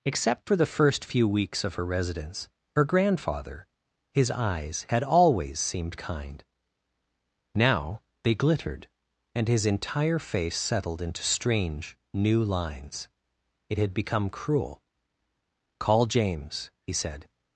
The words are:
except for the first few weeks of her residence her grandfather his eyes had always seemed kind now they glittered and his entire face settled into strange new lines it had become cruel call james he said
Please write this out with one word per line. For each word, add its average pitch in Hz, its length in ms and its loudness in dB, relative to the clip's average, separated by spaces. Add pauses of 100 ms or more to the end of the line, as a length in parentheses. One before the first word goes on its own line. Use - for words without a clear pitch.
except - 440 -2
for 208 80 4
the 165 100 4
first 143 400 2
few 120 220 4
weeks 104 360 0
of 95 120 -4
her 90 100 -2
residence 90 640 -4 (260)
her 147 100 4
grandfather 143 800 0 (460)
his 131 180 4
eyes 85 580 -4
had 120 140 2
always 135 560 4
seemed 85 380 -4
kind 73 460 -8 (1080)
now 110 480 2 (220)
they 117 120 4
glittered 135 520 -2 (480)
and 117 120 0
his 113 180 2
entire 147 540 0
face 87 380 -4
settled 87 440 -4
into 85 220 -6
strange 90 760 -2 (160)
new 110 300 2
lines 80 640 -6 (600)
it 107 80 -2
had 104 160 0
become 107 360 -2
cruel 107 520 -4 (960)
call 110 260 4
james 92 680 -2 (140)
he 95 80 -6
said 73 340 -6 (280)